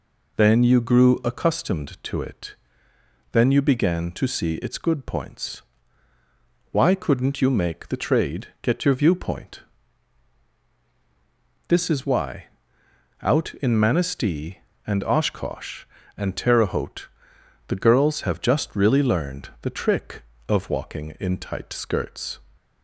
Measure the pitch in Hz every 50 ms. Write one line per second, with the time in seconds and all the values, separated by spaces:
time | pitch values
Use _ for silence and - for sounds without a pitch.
0 | _ _ _ _ _ _ _ - 107 107 110 120 123 120 127 123 117 120 123 123
1 | 127 127 123 - - 120 - - - 165 - - - - 98 78 73 - - _
2 | - - - 80 67 - - _ - - - _ _ _ _ _ _ _ _ _
3 | _ _ _ _ _ _ - 117 120 131 139 139 139 143 131 117 110 90 85 82
4 | 85 85 - - 135 120 - - 92 82 80 - - 113 - - - 165 160 143
5 | - - - 76 67 - - - - - - - _ _ _ _ _ _ _ _
6 | _ _ _ _ _ _ _ _ _ _ _ _ _ _ - 104 117 165 196 190
7 | - - 139 123 123 135 139 - 135 135 135 104 87 87 80 _ - - 139 -
8 | - - 135 120 92 71 78 95 107 - _ _ - 127 120 - - 147 131 127
9 | 147 160 180 180 - - 76 - - _ - - - _ _ _ _ _ _ _
10 | _ _ _ _ _ _ _ _ _ _ _ _ _ _ _ _ _ _ _ _
11 | _ _ _ _ _ _ _ _ _ _ _ _ _ _ 170 175 - - 160 135
12 | - 143 127 104 73 65 - 92 - _ _ _ _ _ _ _ _ _ _ _
13 | _ _ _ _ - 92 117 160 160 - - - - 127 117 110 107 110 127 170
14 | 175 - - - 127 95 82 73 76 82 95 _ _ _ _ _ _ - 104 98
15 | - - 117 151 151 - - - - - - - - - - - - _ _ -
16 | _ - _ - 101 98 - - - 127 120 117 110 98 - 80 67 - _ -
17 | - - _ _ _ _ _ _ _ _ _ _ _ - - 95 - 117 120 131
18 | 143 156 147 - - 95 82 - - 117 139 147 - - - 98 98 107 131 139
19 | 143 131 98 85 73 69 67 69 - - - - - 127 - - - 220 202 -
20 | - - - - _ _ _ _ _ - 110 95 - - 73 67 - - - 78
21 | 76 78 - - - 92 92 - - - - - - _ - - - _ - 73
22 | - - _ - - - - - - - _ _ _ _ _ _